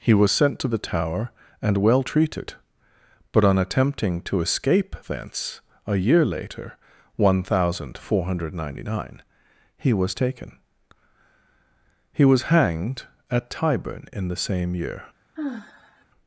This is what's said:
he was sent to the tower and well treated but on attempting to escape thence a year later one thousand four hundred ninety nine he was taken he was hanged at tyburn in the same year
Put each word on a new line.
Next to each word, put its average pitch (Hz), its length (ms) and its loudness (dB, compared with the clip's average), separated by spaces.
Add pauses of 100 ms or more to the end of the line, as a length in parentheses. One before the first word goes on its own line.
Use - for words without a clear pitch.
he 113 120 6
was 101 160 6
sent 143 260 2
to - 100 -4
the 117 120 -2
tower 85 500 -4 (320)
and 104 160 2
well 113 240 4
treated - 540 -2 (760)
but 107 140 6
on 95 140 6
attempting 95 640 0
to 92 180 -2
escape 165 640 0
thence - 560 -10 (280)
a 104 80 0
year 131 280 4
later - 520 -6 (400)
one 95 260 4
thousand 87 560 -2
four 95 260 -2
hundred 87 300 -6
ninety 80 380 -8
nine - 300 -8 (540)
he 131 160 0
was 92 220 0
taken - 460 -6 (1500)
he 147 120 4
was 131 180 6
hanged 117 640 0 (220)
at - 220 -2
tyburn 127 640 -4
in 95 160 -4
the 90 80 -4
same 90 400 -2
year 65 280 -6 (1200)